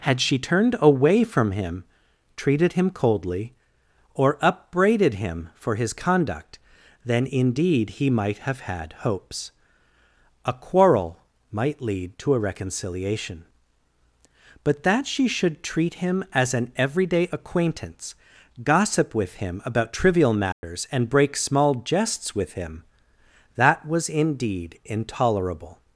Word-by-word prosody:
Had 135 -3 +1
she 135 +1 +3
turned 195 - +2
away 150 - +6
from 135 - +1
him, 95 -2 -6 0.5
treated 145 +5 +2
him 180 +2 +2
coldly, 105 - -2 0.6
or 135 +1 +2
upbraided 185 - +3
him 85 -3 -7
for 115 - -4
his 115 -1 -2
conduct, 155 - -1 0.5
then 120 +2 +1
indeed 130 - +1
he 140 +7 -1
might 105 -4 -1
have 135 -1 -5
had 80 -3 -9
hopes. - - -5 0.9
A 125 - -2
quarrel 125 - +3 0.3
might 135 +6 -3
lead 95 -2 -6
to 140 +1 +1
a 125 - +1
reconciliation. 95 -2 -6 1.2
But 145 0 0
that 220 +10 +3
she 270 -1 +1
should 175 -7 -1
treat 165 0 -2
him 185 +1 -2
as 130 -1 +2
an 120 0 -3
everyday 170 +6 +1
acquaintance, 155 - -4 0.5
gossip 165 - +3
with 100 -5 -3
him 95 0 -8
about 115 -3 -1
trivial 175 -10 +4
matters, 90 -4 -4
and 120 -4 -1
break 140 0 +4
small 140 0 +3
jests 170 - -2
with - - -4
him, 80 -2 -11 0.7
that 150 +6 +4
was 165 +1 -1
indeed 125 - -3
intolerable. 100 - -3
130 Hz, 125 wpm, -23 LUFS, 100-160 Hz, 1.2 s, away